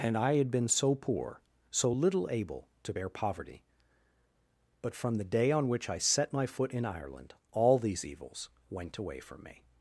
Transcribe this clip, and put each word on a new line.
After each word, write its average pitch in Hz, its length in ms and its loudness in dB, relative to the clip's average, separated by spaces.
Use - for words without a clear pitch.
And 113 140 0
I 135 200 4
had 135 120 2
been 120 180 2
so 135 280 4
poor; 113 460 -4
so - 220 2
little 180 400 2
able 92 400 -4
to 101 100 -6
bear 92 180 -4
poverty. 82 540 -6
But 117 100 -4
from 117 220 0
the 104 80 0
day 113 280 2
on 147 180 2
which 120 200 -2
I 90 80 -2
set - 340 0
my 135 140 0
foot 131 260 -2
in 120 140 -2
Ireland 71 480 -8
all 120 280 6
these 104 260 -2
evils 69 460 -12
went 87 300 -8
away 78 200 -6
from - 220 -16
me. - 220 -20